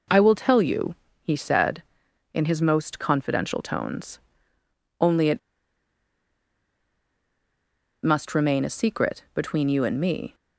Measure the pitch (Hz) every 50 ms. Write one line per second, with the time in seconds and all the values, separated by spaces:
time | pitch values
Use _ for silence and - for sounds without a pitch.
0 | _ _ 180 202 202 220 220 - - - 254 240 185 127 - - - - 170 _
1 | _ _ _ _ _ - 151 139 - - - 95 82 - - - - _ _ _
2 | _ _ _ _ _ _ - 156 156 156 165 151 165 160 156 156 156 - - -
3 | - - 147 139 - - - - - - - - - - - 64 55 57 - -
4 | - - - - _ _ _ _ _ _ _ _ _ _ _ _ _ _ _ _
5 | 165 175 170 165 160 151 151 - _ _ _ _ _ _ _ _ _ _ _ _
6 | _ _ _ _ _ _ _ _ _ _ _ _ _ _ _ _ _ _ _ _
7 | _ _ _ _ _ _ _ _ _ _ _ _ _ _ _ _ _ _ _ _
8 | - 160 156 147 - - - 156 151 147 139 139 135 143 - - - 220 - -
9 | - - - - _ _ _ - 151 - - 156 143 139 139 139 131 107 - 131
10 | 170 185 - - - - _ _ _ _ _